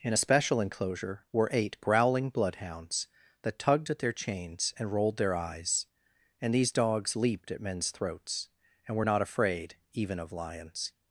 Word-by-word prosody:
In 115 - 0
a - - +2
special 135 +1 +5
enclosure 95 0 -4
were 110 -1 +4
eight 110 -5 +1
growling 125 +5 +5
bloodhounds 85 -7 -2 0.3
that - - -4
tugged 145 +2 +4
at 150 - -2
their 120 -4 0
chains 90 -7 -3
and 110 -4 -4
rolled 105 +1 +2
their 95 -2 +2
eyes, 85 +3 0 0.5
and 115 -1 0
these 125 0 +5
dogs 110 -3 +2
leaped 110 -6 0
at - - -6
men's 95 -5 -2
throats - - -4 0.4
and 110 - -4
were 110 0 +1
not 105 -2 +3
afraid 90 -4 -1 0.2
even 100 -5 -3
of 80 0 -9
lions. 85 0 -6
105 Hz, 170 wpm, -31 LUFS, 90-115 Hz, 0.5 s, special